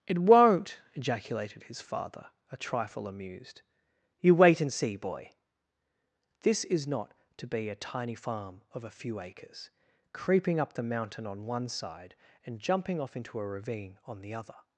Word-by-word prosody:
"It 185 -3 0
won't!" 215 -1 +8
ejaculated 115 -6 -5
his - - -12
father, - - -9 0.2
a - - -12
trifle 105 - -5
amused. 95 -2 -14 0.6
"You 180 -1 +8
wait 170 -2 +9
and 140 -5 -1
see, 105 -3 -2
boy. - - -9 1.1
This 220 -1 +2
is 165 -7 -1
not 135 -8 -5 0.2
to - - -12
be 110 -3 -4
a 100 - -7
tiny 120 +2 -7
farm 105 -4 -9
of 125 -2 -11
a 110 - -12
few 115 -2 -9
acres, 90 0 -15 0.4
creeping 185 -3 +1
up 140 -4 -2
the 125 - -5
mountain 115 -2 -6
on 100 +2 -10
one 120 0 -5
side 90 -5 -9 0.3
and 115 -3 -12
jumping 185 - -1
off 130 -1 -9
into 120 -2 -9
a 105 - -6
ravine 100 -1 -9
on 115 -6 -13
the 100 +2 -13
other. 115 -3 -11
120 Hz, 165 wpm, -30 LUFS, 105-160 Hz, 1.1 s, wait